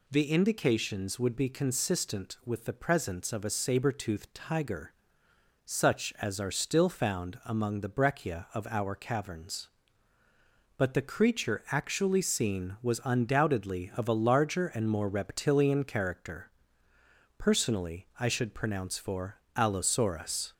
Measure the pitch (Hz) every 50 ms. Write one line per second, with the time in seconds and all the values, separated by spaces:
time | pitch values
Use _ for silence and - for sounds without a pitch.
0 | _ _ 131 147 151 139 156 165 196 226 214 - - 139 117 110 - - 110 95
1 | 95 98 - - 120 123 113 139 139 127 131 - 143 131 123 - - - 180 -
2 | - - - 101 92 - - - _ 123 117 - - - 104 _ - - 170 170
3 | - - 90 90 - - 120 104 98 107 - - - - 127 127 127 139 123 -
4 | - - 104 98 - _ _ - - - 160 160 147 123 98 - - - _ _
5 | _ _ _ _ _ _ _ _ _ _ _ _ _ - - - - 139 117 -
6 | - - - - 110 104 95 101 101 95 - - - - - 160 175 185 - -
7 | 127 107 98 90 90 90 90 - - - 113 110 107 104 104 101 98 95 - -
8 | 135 139 - - - 98 82 82 - - - 117 101 - 113 107 101 98 98 -
9 | - - 120 107 95 98 85 80 82 98 - - - _ _ _ _ _ _ _
10 | _ _ _ _ _ _ _ _ _ _ _ _ _ _ _ - 156 131 - 147
11 | - - - - 214 240 233 - - 123 107 - - - - 143 - - - -
12 | 196 190 190 190 180 - - - 123 104 98 95 90 90 95 - 120 120 117 -
13 | - 131 123 123 120 110 135 139 151 160 143 110 95 98 92 90 90 98 - -
14 | 110 113 113 110 110 120 127 139 156 151 - 185 180 165 - 113 110 110 107 104
15 | 104 101 95 101 98 - - - - 147 143 143 143 139 139 143 139 - - -
16 | 98 - - _ _ - 85 - - - _ _ _ _ _ _ _ _ _ _
17 | _ _ _ _ _ _ _ _ - 208 214 - - - 113 95 90 82 82 90
18 | - _ _ - 127 120 - - 131 104 - - - 110 101 95 95 92 - -
19 | - - 95 92 92 98 - _ _ _ _ - 117 107 98 92 87 - - -
20 | 117 98 85 80 - - - - - - _